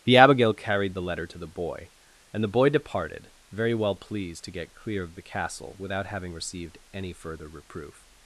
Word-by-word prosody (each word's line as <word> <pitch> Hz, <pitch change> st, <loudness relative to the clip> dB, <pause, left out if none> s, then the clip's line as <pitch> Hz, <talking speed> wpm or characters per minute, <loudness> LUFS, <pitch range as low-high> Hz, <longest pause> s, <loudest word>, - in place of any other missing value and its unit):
The 125 Hz, +1 st, +9 dB
abigail 130 Hz, -4 st, +10 dB
carried 100 Hz, -2 st, -1 dB
the 95 Hz, -, -6 dB
letter 85 Hz, -2 st, -5 dB
to 85 Hz, -, -16 dB
the 85 Hz, -1 st, -11 dB
boy, 80 Hz, -, -8 dB, 0.4 s
and 105 Hz, -, -2 dB
the -, -, +2 dB
boy 125 Hz, +7 st, +5 dB
departed, 150 Hz, 0 st, -3 dB, 0.2 s
very 115 Hz, +4 st, 0 dB
well 105 Hz, -3 st, 0 dB
pleased 95 Hz, -6 st, -9 dB
to -, -, -12 dB
get -, -, -10 dB
clear 100 Hz, -4 st, -6 dB
of 85 Hz, -1 st, -13 dB
the -, -, -15 dB
castle -, -, -7 dB
without 95 Hz, 0 st, -5 dB
having 90 Hz, -4 st, -8 dB
received 85 Hz, 0 st, -9 dB
any 95 Hz, -3 st, -8 dB
further 80 Hz, -2 st, -12 dB
reproof. 75 Hz, -1 st, -16 dB
95 Hz, 195 wpm, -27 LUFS, 85-110 Hz, 0.4 s, abigail